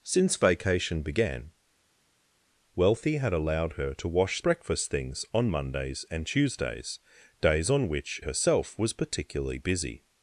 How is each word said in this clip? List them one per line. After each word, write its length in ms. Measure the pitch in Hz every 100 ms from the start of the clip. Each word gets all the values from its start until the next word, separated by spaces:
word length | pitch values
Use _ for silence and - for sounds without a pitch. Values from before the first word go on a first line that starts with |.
Since 320 | - - 185
vacation 680 | - 98 90 95 90 - 82
began, 480 | 73 71 95 64 76 _ _ _ _ _ _ _ _ _ _ _ _ -
Wealthy 400 | 92 113 156 151
had 180 | 127
allowed 380 | 85 78 80 82
her 220 | - 69 67
to 120 | 87
wash 340 | 85 95 -
breakfast 500 | 170 170 - 82 -
things 340 | 71 65 73 -
on 200 | 110 120
Mondays 520 | 78 67 67 67 67 -
and 160 | 82 80
Tuesdays, 720 | 143 143 - 64 57 - - _ - - _
days 300 | 82 78 82
on 180 | 143 107
which 340 | 76 - -
herself 560 | - - - 135 - -
was 160 | 110
particularly 680 | - - - 76 73 67 67
busy. 460 | 90 92 67 57 _ _